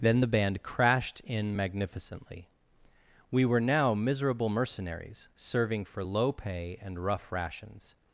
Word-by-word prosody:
Then 115 +2 +6
the 125 - +5
band 100 -4 +2
crashed 125 0 +3
in 105 -4 -2
magnificently. 100 0 -5 0.8
We 130 +1 +5
were 120 -1 +4
now 130 0 +4
miserable 130 +1 +1
mercenaries, 105 -7 -3
serving 115 -4 0
for 95 +2 -7
low 110 +8 +1
pay 90 -7 -7
and 90 -3 -9
rough 100 0 -2
rations. - - -7
110 Hz, 135 wpm, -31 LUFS, 100-125 Hz, 0.8 s, Then